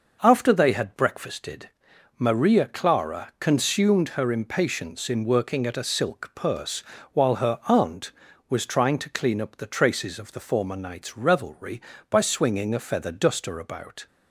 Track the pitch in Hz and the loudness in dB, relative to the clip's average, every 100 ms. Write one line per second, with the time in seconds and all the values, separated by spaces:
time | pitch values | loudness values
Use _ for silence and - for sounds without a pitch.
0 | _ _ 220 247 - 180 147 104 104 - | _ _ 4 6 4 6 4 2 -4 0
1 | 127 - - - - 78 - _ _ _ | 0 0 -14 -12 -12 -14 -18 _ _ _
2 | _ _ 120 113 170 220 135 - 180 135 | _ _ 0 4 4 4 2 0 2 2
3 | 78 85 - _ - 143 - - 202 196 | 0 -8 -14 _ 0 2 2 2 4 4
4 | 165 - 123 117 110 - 165 - 82 85 | 2 -2 -2 -2 -2 -2 -2 -4 -10 -10
5 | - 117 110 123 120 143 120 123 113 - | -4 -2 2 0 0 -4 -4 -4 -6 -2
6 | 101 - - - 170 82 73 - - - | -2 -4 -16 -6 -4 -4 -6 -10 -12 -20
7 | - - 131 123 123 117 - 233 92 87 | -6 2 2 2 0 -2 2 4 4 -4
8 | - _ - _ _ 123 - 143 123 147 | -14 _ -20 _ _ -4 0 2 2 0
9 | - - 131 107 110 - 107 - 135 - | -4 -4 -2 -2 -6 -10 -10 2 2 2
10 | 104 85 110 - - 117 95 95 92 90 | -8 -10 -14 -16 -2 -2 -2 -6 -10 -12
11 | - - 135 175 87 73 101 117 - - | -14 -2 2 2 0 -12 -12 -12 -14 -20
12 | _ - - - 139 98 104 113 - 95 | _ 2 2 0 0 0 -2 -4 -4 -6
13 | 85 82 165 - - 82 85 87 - - | -6 0 0 0 -8 -10 -10 -12 -12 -18
14 | - _ _ | -20 _ _